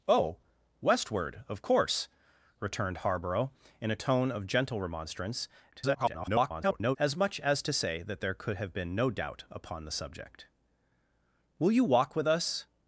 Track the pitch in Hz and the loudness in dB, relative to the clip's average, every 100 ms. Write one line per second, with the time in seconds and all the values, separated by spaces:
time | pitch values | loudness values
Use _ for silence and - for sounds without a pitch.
0 | - 233 80 87 _ _ _ _ 127 240 | 4 4 4 -4 _ _ _ _ 2 2
1 | - 104 76 - - 104 - 254 - - | 2 -2 -2 -6 -10 -8 2 2 4 0
2 | - _ _ _ _ _ 104 - 95 90 | -4 _ _ _ _ _ -6 -2 -2 0
3 | 104 90 90 92 135 _ - _ 110 110 | 0 0 0 0 0 _ -20 _ -4 -2
4 | - 127 127 110 95 123 131 110 90 82 | 2 2 2 -2 -2 -2 0 -2 -4 -4
5 | 80 - 92 127 - - _ - - - | -8 -6 -6 -6 -10 -14 _ -4 -2 0
6 | - 85 90 113 135 160 196 - 113 131 | -2 -2 0 2 2 0 -2 0 0 2
7 | 147 147 196 - 143 143 - 139 92 82 | 0 2 -2 0 0 0 0 -2 0 -2
8 | 92 101 98 95 - 98 101 98 87 95 | -6 -4 -4 -2 -6 -4 -6 -4 -4 0
9 | 131 95 73 - - - - 82 78 - | 0 0 -6 -8 -14 -14 -10 -10 -8 -8
10 | 73 - - - - _ _ _ _ _ | -8 -10 -16 -18 -20 _ _ _ _ _
11 | _ _ _ _ _ _ 165 226 220 123 | _ _ _ _ _ _ 4 4 6 6
12 | 139 160 143 165 - - - _ | 4 0 2 2 0 -4 -10 _